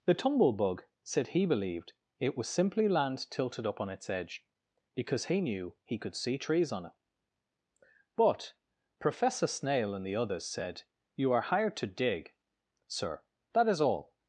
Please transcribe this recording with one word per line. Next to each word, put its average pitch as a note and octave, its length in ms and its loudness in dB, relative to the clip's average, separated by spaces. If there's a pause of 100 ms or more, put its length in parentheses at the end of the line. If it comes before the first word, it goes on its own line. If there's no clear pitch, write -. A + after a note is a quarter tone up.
The F3+ 100 6
Tumble A#3+ 380 4
Bug G2 300 0 (200)
said - 240 0
he F#3 180 2
believed G2 480 -2 (260)
it B2+ 160 -2
was A#2+ 140 -4
simply G3+ 380 2
land C#3+ 420 0
tilted B2+ 380 -2
up G2+ 120 -2
on G2+ 100 -2
its F#2+ 200 -8
edge, F#2 360 -6 (500)
because B2 300 -2
he F#3 160 0
knew G2 420 -4
he A2+ 140 -4
could - 180 -8
see B2+ 220 -2
trees D#3+ 340 0
on F2+ 140 -6
it. - 60 -14 (1200)
But - 380 2 (440)
Professor F3+ 480 0
Snail B2 480 0
and F#2+ 120 -6
the F#2+ 100 -2
others G2+ 300 -2
said: - 380 -8 (320)
"You C3+ 160 2
are A#2 100 4
hired G3+ 360 0
to - 80 -4
dig, G2 460 -2 (560)
sir D#2+ 320 -6 (320)
that A3+ 160 4
is E3+ 140 2
all. G#2 320 0 (160)